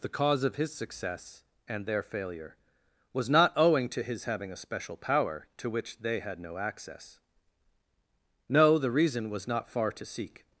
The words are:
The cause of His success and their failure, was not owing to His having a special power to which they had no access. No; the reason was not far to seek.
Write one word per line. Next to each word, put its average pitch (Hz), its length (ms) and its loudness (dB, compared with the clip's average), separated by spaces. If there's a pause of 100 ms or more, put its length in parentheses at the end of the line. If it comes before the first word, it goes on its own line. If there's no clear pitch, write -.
The - 80 -6
cause 143 340 2
of 135 120 0
His 156 180 -4
success - 680 -8 (240)
and 104 180 -6
their 104 180 0
failure, 90 540 -8 (560)
was 123 160 -2
not 156 260 8
owing 151 340 6
to 123 140 -4
His 117 220 -6
having 98 260 -4
a 90 60 -10
special - 400 -8
power 107 500 -2 (100)
to 123 120 -4
which 113 300 -4
they 113 200 -4
had 92 200 -8
no 85 180 -8
access. - 640 -10 (1300)
No; 156 280 6
the 131 140 2
reason 123 380 2
was 104 180 -4
not 117 220 -2
far 110 220 0
to - 140 -10
seek. - 400 -10 (160)